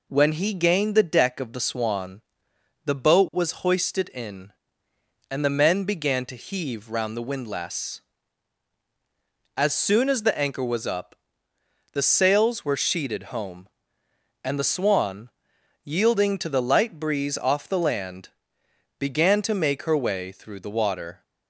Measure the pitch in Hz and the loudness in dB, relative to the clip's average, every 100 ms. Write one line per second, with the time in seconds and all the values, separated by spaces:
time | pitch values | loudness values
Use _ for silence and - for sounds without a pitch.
0 | _ 139 151 156 208 190 170 185 214 208 | _ 2 2 2 -4 0 2 2 4 2
1 | 170 170 127 - 117 117 - 127 117 101 | 4 4 2 0 -8 -6 -6 -2 -2 -2
2 | 92 98 _ _ _ _ _ _ - 139 | -4 -12 _ _ _ _ _ _ -4 2
3 | 143 180 190 170 170 - 180 180 - - | 6 6 6 0 -2 -2 0 0 -2 -4
4 | 185 127 113 95 95 _ _ _ _ _ | -4 -6 -8 -10 -16 _ _ _ _ _
5 | _ _ _ 139 143 143 151 196 190 190 | _ _ _ -2 0 4 4 4 -2 -2
6 | 143 127 127 123 - 196 156 113 110 113 | -2 -2 -4 -12 -10 -6 -6 -6 -4 -4
7 | 110 113 120 135 117 95 85 - - - | -2 -4 -4 -6 -4 -6 -6 -8 -10 -12
8 | _ _ _ _ _ _ _ _ _ _ | _ _ _ _ _ _ _ _ _ _
9 | _ _ _ _ _ - 147 - - 208 | _ _ _ _ _ -2 0 0 2 2
10 | 269 262 214 - 143 135 123 120 113 90 | 2 2 0 0 -4 -2 -2 -2 -2 -6
11 | - _ _ _ _ _ _ _ _ 143 | -8 _ _ _ _ _ _ _ _ -2
12 | 135 - 190 202 226 233 147 139 - - | 0 4 4 6 2 0 -2 -2 0 -2
13 | 135 104 98 123 98 90 92 _ _ _ | -2 -4 -4 -6 -6 -10 -16 _ _ _
14 | _ _ _ _ 131 139 135 - 196 185 | _ _ _ _ -4 -2 -2 0 2 4
15 | 104 98 120 _ _ _ _ _ - 160 | 2 -4 -16 _ _ _ _ _ -6 2
16 | 220 202 202 196 165 135 123 147 233 156 | 2 4 2 0 0 0 2 2 2 -4
17 | 156 143 143 - 127 143 - 185 165 113 | -4 -2 -2 -2 0 -2 -2 0 0 0
18 | 95 92 - _ _ _ _ _ _ _ | -4 -10 -16 _ _ _ _ _ _ _
19 | 139 135 170 208 202 208 151 143 - 156 | -4 2 2 2 0 0 0 0 0 0
20 | 120 95 92 - - 101 104 110 104 92 | 0 -2 -6 -12 -12 -10 -6 0 0 -2
21 | 85 87 _ _ | -8 -12 _ _